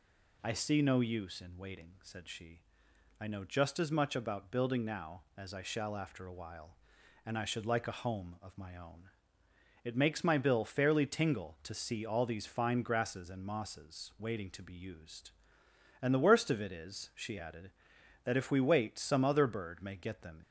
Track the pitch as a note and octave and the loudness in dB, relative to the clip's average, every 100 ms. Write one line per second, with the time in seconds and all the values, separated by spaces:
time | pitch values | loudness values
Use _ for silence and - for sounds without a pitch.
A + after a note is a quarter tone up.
0 | _ _ _ _ A2 A2 - D3+ C#3+ B2+ | _ _ _ _ -4 -4 2 4 6 4
1 | A#2 A2+ F#2 - F2+ F2 F#2+ F#2+ E2 F#2 | 2 -2 -4 -10 -12 -10 -10 -10 -14 -20
2 | - F#2 E2 - E2 E2 _ _ _ _ | -16 -16 -14 -14 -14 -20 _ _ _ _
3 | _ _ G#2+ G#2 F#2 C3+ C#3 - D#3+ D#3 | _ _ -6 -6 -2 2 2 2 0 2
4 | C#3+ C3 A2+ G2+ - B2 C3 B2+ A2 G#2 | 2 0 -2 -6 -2 0 2 0 -2 -4
5 | D#2+ F2 - - F#2+ F#2+ F2+ A2+ G#2+ G#2 | -8 -12 -16 -14 -10 -8 -6 -4 -4 -4
6 | F#2+ - F#2 F2+ E2 E2 D#2 - _ - | -8 -10 -12 -10 -12 -12 -16 -20 _ -20
7 | - - A2 A2 G#2 A#2 G#2+ A#2 A2+ - | -20 -14 -4 -2 -2 -2 2 2 0 -4
8 | A#2+ G#2+ F2+ F2 F#2+ - F#2 F2 E2+ E2 | -2 -2 -6 -12 -14 -12 -12 -10 -14 -16
9 | F#2 _ _ _ _ _ _ _ B2 A#2 | -20 _ _ _ _ _ _ _ -2 2
10 | C#3+ - F3 D3+ C3+ A#2+ G#2 - C#3+ D#3 | 2 4 4 4 6 4 2 4 6 6
11 | D3 - D#3+ A2+ D#2 - - A2+ - A2+ | 4 2 2 2 -4 -12 -10 -8 -4 -4
12 | A2 A2+ A#2+ A2 - - A#2+ B2 A#2 A2+ | 0 2 2 0 -4 0 2 2 2 2
13 | A2 F#2+ F2 F#2 F#2+ G#2+ G#2 - D2+ - | 2 -4 -10 -8 -4 -4 -6 -10 -16 -14
14 | - - A2 A2+ F#2 - F2 F2+ F#2+ D#2+ | -16 -8 -4 -4 -6 -10 -12 -10 -10 -12
15 | D#2+ - - _ _ _ _ _ - - | -16 -18 -18 _ _ _ _ _ -20 -4
16 | B2+ C3 E3 A3+ - A2+ G2+ F2 E2+ G2+ | 2 6 8 8 6 -2 -2 -6 -10 -12
17 | - - - G2+ D#2+ D#2+ F#2+ _ _ - | -12 -10 -8 -8 -8 -12 -16 _ _ -20
18 | - - - B2+ - C#3 C3 D#3+ G#2+ - | -20 -8 0 0 2 2 6 4 4 -6
19 | - C#3 C3+ D3 C3+ G2 E2+ F2 F#2+ F#2+ | 0 4 4 4 2 0 -8 -8 -10 -6
20 | A2+ G#2+ F2 D#2+ - | -8 -8 -12 -14 -18